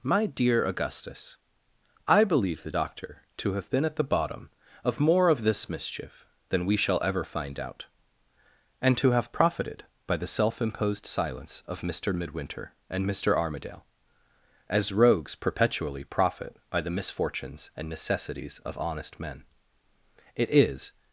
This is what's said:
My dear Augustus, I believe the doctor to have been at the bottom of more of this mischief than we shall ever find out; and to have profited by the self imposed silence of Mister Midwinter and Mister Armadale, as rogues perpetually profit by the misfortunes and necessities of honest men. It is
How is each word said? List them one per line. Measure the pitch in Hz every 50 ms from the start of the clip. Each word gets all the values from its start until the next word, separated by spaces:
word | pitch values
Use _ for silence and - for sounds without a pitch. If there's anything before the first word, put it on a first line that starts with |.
| -
My | 127 170 202 220
dear | 175 135 - 123 123 120 117 73
Augustus, | 78 - - 80 69 - - - - - - - - - _ _ _ _ _ _ _ _ _ _ _ _ _ _
I | - 160 202 220
believe | 196 175 131 98 92 80 - -
the | 78
doctor | 78 85 78 - - - - - 76 - _ _ _ -
to | - 104 92
have | 101 - _
been | - 131 151
at | 160 151
the | - 147
bottom | - - 82 78 - - - - - _ _ _ _ - - -
of | 123 117 -
more | 147 156 170 185 180 175
of | 151 123
this | 110 107 107 - - -
mischief | 85 78 - - - - - 78 - - - _ _ _ _ _
than | - 90 90
we | 92 107
shall | 107 - - 92 -
ever | - 95 92 92 78
find | - - 80 71 69 71 71
out; | 67 60 - - - _ _ _ _ _ _ _ _ _ _ _ _ _ _ _ _ _ _ _
and | - 131 127
to | - - 131
have | 120 123 113 -
profited | - - 165 170 - - - - - - - _ _ _ _
by | - 92
the | 78 90
self | - - - 107 110 - -
imposed | 120 110 - - 110 104 104 - -
silence | - - - 87 76 64 65 71 - - - _
of | - 90 -
Mister | - 87 85 - - 101
Midwinter | 92 87 87 78 78 82 73 71 - - - - _ _ _ _
and | - 95 95
Mister | 98 98 - - 104 -
Armadale, | 80 85 80 76 71 - - 90 - _ _ _ _ _ _ _ _ _ _ _ _ _ _ _ _ _ _
as | - 107 98 -
rogues | 98 101 117 120 110 85 71 - -
perpetually | _ - - - - 113 113 - - 82 73 69 69 69
profit | _ - - 95 90 - - - - - _ _ _
by | - 87
the | 80 87 87
misfortunes | 92 - - - - 87 76 - - - 67 64 - - - _
and | - 78 80
necessities | 80 - - - 101 - - - 71 - 64 - - - _
of | - - -
honest | - 85 78 76 - - - -
men. | 85 76 69 71 - _ _ _ _ _ _ _ _ _ _ _ _ _ _ _ _ - _
It | - 120 -
is | - 147 117 78 67 67 - - _ _ _ _